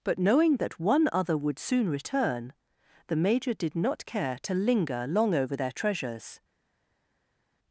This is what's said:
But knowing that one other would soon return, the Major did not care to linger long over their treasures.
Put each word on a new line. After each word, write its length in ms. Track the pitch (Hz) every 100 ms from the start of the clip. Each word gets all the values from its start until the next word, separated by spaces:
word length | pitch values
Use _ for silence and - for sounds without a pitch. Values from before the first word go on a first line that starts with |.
But 140 | - 180
knowing 400 | 185 269 330 277
that 220 | - -
one 280 | 165 294 320
other 240 | 185 180 156
would 220 | 147 143
soon 280 | - 254 202
return, 640 | 143 - 269 202 120 120 - _ _ _ _
the 100 | -
Major 380 | 156 180 247 -
did 220 | 226 160
not 300 | 170 214 -
care 320 | - 226 139 127
to 140 | -
linger 500 | 185 208 240 147 120 127
long 280 | 190 220
over 200 | 160 131
their 200 | 131 131
treasures. 640 | - 208 196 123 113 - - _ _ _ _ _ _ _ _ _ _ _ _ _